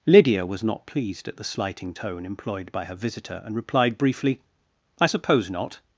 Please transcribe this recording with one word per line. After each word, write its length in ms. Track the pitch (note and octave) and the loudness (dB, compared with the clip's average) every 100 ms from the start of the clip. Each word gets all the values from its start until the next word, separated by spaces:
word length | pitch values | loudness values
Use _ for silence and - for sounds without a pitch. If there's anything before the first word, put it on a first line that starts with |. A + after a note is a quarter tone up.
| - | 10
Lydia 380 | G3 C#3 G2 | 8 8 0
was 180 | F2+ F#2+ | -2 -2
not 240 | A2 - - | -4 -4 -6
pleased 400 | D3+ G#2+ F2+ - | -6 -4 -8 -12
at 100 | - | -12
the 60 | |
slighting 500 | G#2 - G2 F#2 F#2 | -10 -6 -6 -6 -12
tone 340 | F2 G#2+ F2 | -8 -8 -8
employed 460 | F2+ G2 - G2 F2+ | -8 -8 -8 -8 -8
by 140 | F#2+ | -8
her 120 | F2 | -8
visitor, 460 | F#2 A#2 A2+ - F2+ | -6 -6 -6 -12 -12
and 100 | A2 | -8
replied 420 | A2 - C3 B2 A2+ | -8 -2 2 2 4
briefly: 440 | C#3 B2+ C#3 C3 _ _ _ _ _ _ | 0 2 -2 -2 _ _ _ _ _ _
"I 60 | |
suppose 460 | E3+ F3 - C#3+ F#2+ | 0 2 2 0 0
not." 300 | F2+ A#2 - _ | -6 -8 -12 _